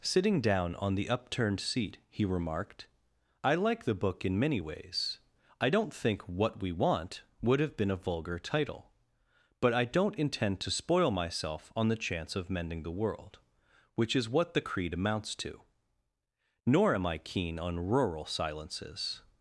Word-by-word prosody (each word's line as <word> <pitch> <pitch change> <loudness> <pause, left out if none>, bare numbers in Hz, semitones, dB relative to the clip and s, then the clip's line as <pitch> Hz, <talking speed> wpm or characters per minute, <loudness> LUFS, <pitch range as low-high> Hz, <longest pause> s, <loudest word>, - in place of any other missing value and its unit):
Sitting 185 -3 +4
down 95 -6 +2
on 100 -1 0
the 100 +3 -2
upturned 120 -5 0
seat, - - -1
he 105 - 0
remarked, 85 -4 -3 0.6
"I - - +6
like 225 +7 +2
the 115 - +2
book 95 -2 -2
in 95 +1 +1
many 145 0 +3
ways. 80 -4 -3 0.4
I - - +4
don't 215 +2 +3
think 105 -4 0
'What 110 +5 -1
We 95 -2 -2
Want' 85 - 0 0.2
would 125 +5 +5
have 155 -2 0
been 105 -3 +1
a 95 - 0
vulgar 85 -1 -4
title. 150 - -2 0.7
But 125 -2 +5
I 125 0 +5
don't 180 - +2
intend 125 - 0
to 95 - -2
spoil 170 - +4
myself 85 -4 -3
on 110 0 +3
the 115 0 0
chance 85 -7 -3
of 95 -3 -4
mending 85 -3 -4
the 85 +2 -7
world, 110 +1 -4 0.6
which 115 +1 +2
is 125 -4 +2
what 170 +6 +2
the 150 - +5
creed 90 - -3
amounts 105 +3 -1
to. - - -7 1.0
Nor - - +7
am 90 - 0
I 80 -2 -1
keen 80 0 -4
on 85 +1 -4
rural 95 - +2
silences." 75 0 -4
100 Hz, 170 wpm, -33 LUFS, 85-125 Hz, 1.0 s, Nor